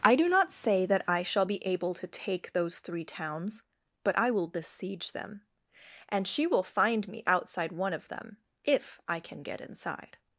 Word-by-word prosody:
I 220 +4 +10
do 325 +5 +5
not 375 +1 +6
say 195 -5 +3
that 195 -1 +4
I 175 0 +4
shall 190 +2 +3
be 200 +1 -3
able 180 -1 0
to 185 0 -8
take 185 0 -4
those 175 -1 -1
three 170 -2 -6
towns, 165 +8 -5 0.4
but - - +2
I 240 +2 +5
will 190 -7 +1
besiege 175 +2 -5
them; 205 -1 -9 0.7
and 200 -2 0
she 295 - +4
will 185 - +3
find 215 +2 +3
me 225 +3 -10
outside 175 -1 +2
one 190 +2 -1
of 160 - -5
them, 220 -3 -11 0.3
if 285 -2 +1
I - - -1
can - - -13
get - - -7
inside. - - -8
190 Hz, 190 wpm, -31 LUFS, 175-215 Hz, 0.7 s, I